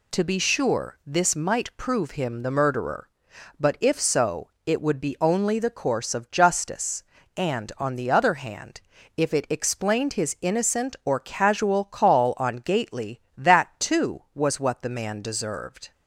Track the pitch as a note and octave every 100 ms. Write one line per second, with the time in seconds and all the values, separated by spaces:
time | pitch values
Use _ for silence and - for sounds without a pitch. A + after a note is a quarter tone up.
0 | _ - E3+ F#3+ - - C4 A#2+ B1+ -
1 | - D#3+ F3+ D#3 E3 A#3+ - - - B3
2 | D3+ - B2 A#2 B2+ C#3 D3 B2+ D2+ -
3 | - _ _ - - _ D3 - B3 D4
4 | - D3 A2+ E2+ - _ - D#3+ D3+ C#3
5 | C#3+ - D#3+ F#3 G3+ A3 A3+ - C#3+ A2+
6 | - B2+ A#2 - F3 - - - - -
7 | _ _ _ - F3+ B2+ G#2 - C3+ B2
8 | B2 E3+ A#3 C#3+ B2+ G2+ - - _ _
9 | _ - D#3+ D3+ - D#3 - - F#3+ A3+
10 | C#4 - D3+ - F3 A3 A3+ A#3+ C4 -
11 | - C3 - - G3 G#3 G#3 G3 G3+ -
12 | G3+ C#3 B2 - B2+ A#2+ C#3+ G3+ - B2
13 | G#2+ A#2+ _ - D3 F3 D#3 _ - E4
14 | F#3 E2 _ C#3 D3 - C3+ B2 B2 B2
15 | A2 G#2 G#2+ G#2 A2 G2 B1+ - - _